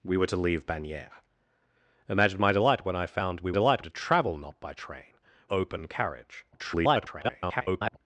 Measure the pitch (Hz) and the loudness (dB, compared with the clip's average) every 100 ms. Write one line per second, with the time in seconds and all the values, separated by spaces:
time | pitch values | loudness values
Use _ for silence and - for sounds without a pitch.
0 | 90 92 90 92 87 82 - 80 76 76 | 0 0 2 2 0 0 -4 -6 -6 -10
1 | 64 - _ _ _ _ _ _ _ _ | -14 -20 _ _ _ _ _ _ _ _
2 | - 98 104 98 101 101 123 127 95 90 | -2 4 4 4 4 6 4 2 0 -2
3 | 87 - 95 87 92 95 120 127 80 - | -2 -2 -4 -2 0 2 4 2 -2 -12
4 | - 170 120 78 73 - - - - - | 0 2 2 -6 -12 -14 -14 -14 -14 -16
5 | - _ _ _ _ 98 95 82 80 - | -18 _ _ _ _ -2 0 -6 -8 -4
6 | 101 64 - - _ _ - 85 87 131 | -4 -4 -18 -20 _ _ -4 2 4 2
7 | - - 73 - 90 127 110 92 104 - | 0 -6 -6 -4 -4 -4 -2 -2 -4 -6